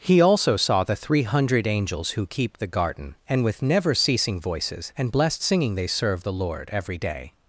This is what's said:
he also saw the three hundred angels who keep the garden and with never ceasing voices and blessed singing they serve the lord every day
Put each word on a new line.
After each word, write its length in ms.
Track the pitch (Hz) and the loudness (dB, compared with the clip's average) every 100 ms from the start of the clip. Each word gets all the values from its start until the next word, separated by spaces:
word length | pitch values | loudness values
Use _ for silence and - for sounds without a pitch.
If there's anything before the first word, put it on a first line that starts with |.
he 160 | - 180 | 6 6
also 380 | 175 202 - 104 | 8 6 2 2
saw 260 | - 101 | 2 2
the 120 | 95 | 2
three 260 | 101 - 147 | -4 0 0
hundred 460 | 110 143 135 123 107 | 2 0 2 2 2
angels 440 | 104 98 78 82 | 0 -2 -4 -4
who 140 | - | -4
keep 320 | 98 - 120 - | -4 -4 -4 -4
the 80 | |
garden 480 | 98 95 85 - 71 - - | -4 -2 -2 -4 -12 -14 -2
and 140 | 135 | 0
with 180 | 113 - | 0 0
never 320 | 131 185 170 | 0 2 2
ceasing 480 | 123 - 123 - 92 | 0 2 0 0 -2
voices 500 | 90 82 - 85 - - | -4 -4 -6 -8 -10 -4
and 140 | 127 | -2
blessed 320 | 135 160 - | 2 0 0
singing 320 | - 185 127 | 0 0 0
they 100 | 95 | -2
serve 380 | 90 - 113 90 | -4 -2 -2 -2
the 100 | 101 | -4
lord 380 | 92 90 78 71 | -4 -4 -6 -6
every 240 | 104 95 87 | -8 -6 -6
day 380 | 90 71 64 _ | -6 -6 -12 _